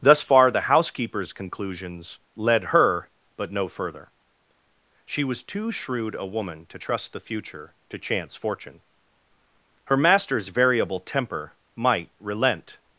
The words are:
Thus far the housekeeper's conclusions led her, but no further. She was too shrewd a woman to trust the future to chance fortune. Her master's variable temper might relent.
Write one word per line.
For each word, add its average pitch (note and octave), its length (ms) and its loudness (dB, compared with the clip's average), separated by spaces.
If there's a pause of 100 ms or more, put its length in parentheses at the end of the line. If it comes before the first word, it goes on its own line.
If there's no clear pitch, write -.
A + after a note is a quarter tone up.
Thus D3 200 8
far C3 300 8
the G#2+ 100 0
housekeeper's A#2+ 680 0
conclusions F2+ 880 -10 (160)
led A2 300 2
her, G2 440 2 (280)
but G2 140 -6
no G2+ 160 -2
further. E2+ 440 -8 (920)
She - 180 -4
was C3 200 -4
too A3 280 -6
shrewd A#2 440 -4
a G2 100 -6
woman F#2+ 440 -6
to F#2+ 100 -16
trust - 360 -6
the G2 60 -8
future F#2 560 -10 (140)
to - 80 -10
chance F2+ 380 -4
fortune. F2 440 -6 (1040)
Her C3+ 120 2
master's C#3+ 500 2
variable G#2+ 520 2
temper F2 540 -6 (220)
might A2+ 340 0 (100)
relent. G#2 600 -4 (200)